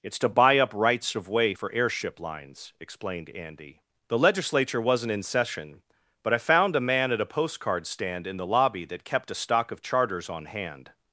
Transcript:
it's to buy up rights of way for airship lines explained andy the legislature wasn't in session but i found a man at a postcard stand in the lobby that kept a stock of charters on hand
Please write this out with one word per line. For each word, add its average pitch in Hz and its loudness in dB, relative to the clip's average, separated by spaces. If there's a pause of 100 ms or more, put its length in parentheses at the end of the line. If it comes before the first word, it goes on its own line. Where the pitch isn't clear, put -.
it's - -10
to 123 2
buy 127 8
up 135 4
rights 113 2
of 95 -6
way 110 2
for 95 -6
airship 117 -2
lines 73 -12
explained 87 -10
andy 80 -16 (280)
the 117 0
legislature 147 2
wasn't 117 0
in 101 -2
session 78 -4 (420)
but 113 2
i 120 2
found 170 4
a 131 2
man 131 0
at 110 0
a 104 0
postcard 104 -4
stand 90 -6
in 95 -8
the 90 -6
lobby 107 2
that 87 -12
kept - -4
a 113 -6
stock 117 -2
of - -12
charters 107 -2
on 80 -8
hand 76 -10 (220)